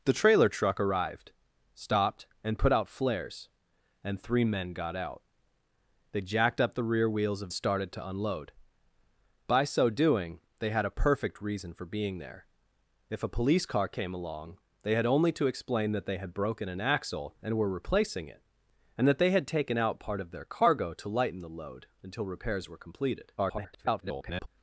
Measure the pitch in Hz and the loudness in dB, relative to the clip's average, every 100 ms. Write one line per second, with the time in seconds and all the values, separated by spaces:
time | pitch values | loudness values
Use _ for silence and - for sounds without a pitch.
0 | - 127 214 214 110 - 101 101 101 92 | 2 4 6 8 6 4 0 2 0 2
1 | 82 - - _ _ _ _ - - 107 | -2 -6 -18 _ _ _ _ -20 0 2
2 | 98 - - _ 110 110 139 123 101 - | 2 0 -20 _ -4 2 4 4 0 -2
3 | 131 101 78 - - _ _ _ _ _ | 0 0 -4 -12 -18 _ _ _ _ _
4 | 101 101 - 120 117 101 90 87 85 90 | -6 -6 0 2 4 2 -4 -6 -6 -4
5 | 82 - _ _ _ _ _ _ _ _ | -6 -8 _ _ _ _ _ _ _ _
6 | _ 104 92 107 117 - 120 - 113 113 | _ -6 -2 2 2 4 0 2 0 2
7 | 113 107 104 98 95 - 110 98 95 - | 2 2 0 -2 -6 -4 0 0 -2 -8
8 | 95 95 104 85 71 - - _ _ _ | -8 -4 -4 -4 -8 -20 -20 _ _ _
9 | _ _ _ _ - 127 143 - 123 107 | _ _ _ _ 0 2 2 2 2 4
10 | 160 113 85 85 _ _ 107 110 101 - | 2 2 0 -10 _ _ -2 0 -2 2
11 | 147 143 104 - 104 104 90 82 87 104 | 2 2 -2 -6 -6 -6 -8 -12 -8 -4
12 | 104 92 65 57 _ _ _ _ _ _ | -4 -4 -10 -14 _ _ _ _ _ _
13 | _ 110 110 - 123 180 - 113 98 - | _ -6 -4 0 2 2 2 -2 -2 -4
14 | 92 92 85 78 80 85 _ _ 104 110 | -6 -4 -6 -8 -12 -16 _ _ 0 0
15 | 117 143 170 160 139 - - 117 107 104 | 4 4 2 2 -2 -2 -2 0 2 -2
16 | 95 92 95 92 101 113 98 90 117 147 | -2 -6 -6 -2 -2 -2 -6 -4 0 -2
17 | - 80 73 _ 110 110 101 92 - 190 | -2 -8 -8 _ -4 0 0 -2 0 0
18 | 220 92 76 53 _ _ _ _ _ - | 0 -6 -10 -16 _ _ _ _ _ 2
19 | 131 139 180 190 139 160 139 117 113 - | 2 4 4 2 0 -2 0 0 0 -2
20 | - 101 87 82 - - 208 147 - 80 | -6 -6 -6 -10 -12 2 2 4 -2 -6
21 | 104 110 123 87 85 80 76 65 - _ | -4 -2 -2 -4 -10 -10 -12 -14 -18 _
22 | 92 117 98 90 120 98 87 82 85 82 | -14 -8 -6 -4 -4 -4 -6 -16 -18 -4
23 | 139 - - - 95 107 95 - - 107 | -2 -2 -8 -4 -2 -2 -10 -6 -2 -2
24 | 98 69 - 87 - _ | -4 -8 -6 -8 -8 _